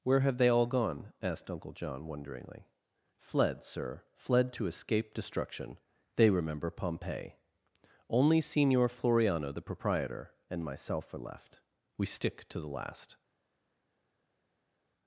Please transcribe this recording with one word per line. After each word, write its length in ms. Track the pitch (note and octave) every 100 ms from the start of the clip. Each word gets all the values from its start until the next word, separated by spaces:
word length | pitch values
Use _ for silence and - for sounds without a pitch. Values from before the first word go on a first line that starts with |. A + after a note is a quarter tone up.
"Where 180 | B2+ C3+
have 160 | C3+ B2
they 100 | B2
all 160 | A#2+
gone?" 480 | A#2+ B2+ G2+ C#2+ G2+ _
asked 300 | F#2+ E2 -
Uncle 220 | E2+ E2+
John, 340 | D#2 D#2+ C2+ D#2
wonderingly. 600 | D2 C#2 B1+ - - - _ _ _ _ _
"Fled, 460 | - D3 F#2+ C2+
sir; 400 | - E2+ C2 D2 _
fled 360 | _ - B2 B2+
to 120 | -
escape 480 | F#2+ - - A2 -
destruction. 680 | - - - C#2+ - A#1 - _ _ _
They 160 | - A2+
remember 400 | F#2 D#2+ D2+ E2+
Pompeii. 680 | - F2+ E2 E2+ B1 G1+ _ _ _ _ _ _ _ _
Only 320 | B2 D3 E3
Signor 460 | - D3+ C#3 B2+ B2
Floriano, 680 | - B2 A#2 A2 E2 D2
the 100 | D2
proprietor, 760 | - F2+ G#2+ F2 C2+ A1+ C2 _ _
and 160 | F2
myself 480 | D#2+ C#2 - E2 -
are 60 | D2+
left. 420 | A1+ - - - _ _ _ -
We 100 | G2
stick 420 | - A#2 - -
to 120 | -
the 80 | D2+
last. 480 | C#2 G1+ - - - _ _ _ _ _ _ _ _ _ _ _ _ _ _ _ _ _ _